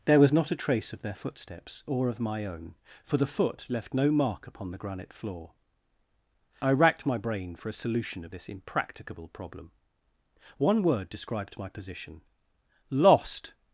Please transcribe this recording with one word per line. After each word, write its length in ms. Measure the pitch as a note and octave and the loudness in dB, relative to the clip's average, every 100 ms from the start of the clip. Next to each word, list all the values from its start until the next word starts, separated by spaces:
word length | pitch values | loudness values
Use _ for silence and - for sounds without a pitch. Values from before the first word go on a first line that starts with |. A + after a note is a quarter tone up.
There 140 | - D3+ | 8 8
was 140 | C#3+ | 8
not 180 | D3+ D#3 | 6 2
a 40 | |
trace 380 | E3+ - A#2 - | -4 0 0 -2
of 80 | - | -8
their 120 | G#2+ | -8
footsteps 720 | G2 - - - E2+ - - | -6 -10 -10 -14 -14 -16 -16
or 240 | - B2+ B2+ | -4 -2 0
of 100 | A2+ | -2
my 260 | A2 G#2+ | -4 -4
own, 300 | G#2 E2 E2+ - _ - | -6 -8 -12 -18 _ -20
for 140 | - C3+ | -2 0
the 100 | C#3+ | 0
foot 380 | - D#3+ - - | 2 0 0 -6
left 240 | A#2+ - | -6 -2
no 180 | C3 D3 | 0 2
mark 360 | D3+ C3 F#2 - | 4 2 -2 -12
upon 240 | - F#2+ | -10 -10
the 60 | F#2+ | -8
granite 360 | G2+ F#2+ F#2+ | -8 -8 -10
floor. 380 | - A2 F2+ D#2+ _ _ _ _ _ _ _ _ _ _ _ | -10 -8 -8 -12 _ _ _ _ _ _ _ _ _ _ _
I 100 | C3+ | 0
racked 340 | C3+ D#3+ - | 6 4 4
my 120 | C#3 A#2+ | -2 -2
brain 380 | A2 G#2 F2+ | -2 -4 -6
for 140 | E2+ A2 | -8 -10
a 40 | |
solution 520 | - A#2 A2+ A2 F#2+ | -6 -4 -4 -6 -10
of 60 | E2+ | -10
this 180 | F2+ - | -12 -12
impracticable 800 | F#2+ - D3 - - - - E2 | -12 -4 -4 -4 -10 -14 -14 -14
problem. 440 | - F2 E2 E2 _ _ _ _ _ _ _ - - | -12 -12 -12 -16 _ _ _ _ _ _ _ -20 0
One 240 | D3 A3 | 2 4
word 280 | F3+ A#2 F#2 | 4 2 -2
described 480 | G#2+ - A2 G2 - | -10 -6 -6 -6 -10
my 120 | F#2+ | -10
position. 520 | - F#2 - - D#2+ _ _ _ _ _ _ _ | -10 -12 -12 -14 -16 _ _ _ _ _ _ _
Lost! 640 | C3 F#3+ D#3 - - - _ _ | 6 8 8 4 -10 -12 _ _